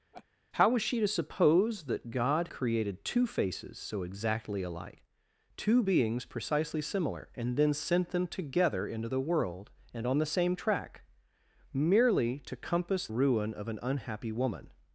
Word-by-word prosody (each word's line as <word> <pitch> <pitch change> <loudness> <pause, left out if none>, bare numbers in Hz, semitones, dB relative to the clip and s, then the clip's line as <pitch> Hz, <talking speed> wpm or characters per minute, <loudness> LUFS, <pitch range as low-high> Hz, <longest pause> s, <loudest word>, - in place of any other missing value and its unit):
How - - +7
was 240 -1 +2
she 240 +2 0
to 210 - +3
suppose 185 +2 +3
that 120 -2 -4
God 140 +8 +1
created 110 -8 -2
two 245 0 +2
faces 95 - -3
so 105 - -5
exactly 105 +2 -3
alike, 85 -1 -9 0.5
two 235 +3 +4
beings 125 - +2
precisely 150 +6 -2
similar, 175 +2 -3
and 125 0 -3
then 150 0 +5
sent 175 +5 0
them 180 -1 0
together 175 0 0
into 115 0 -5
the 130 - -1
world, 110 - -1 0.2
and 120 0 -5
on 130 +3 +2
the 155 - +1
same 180 +3 +1
track, - - -2 0.7
merely 160 - +4
to - - -9
compass 175 - -2
ruin 110 -2 +1
of 105 0 -8
an 110 -1 -4
unhappy 120 -4 -4
woman! 120 0 -3
135 Hz, 155 wpm, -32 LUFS, 115-175 Hz, 0.7 s, How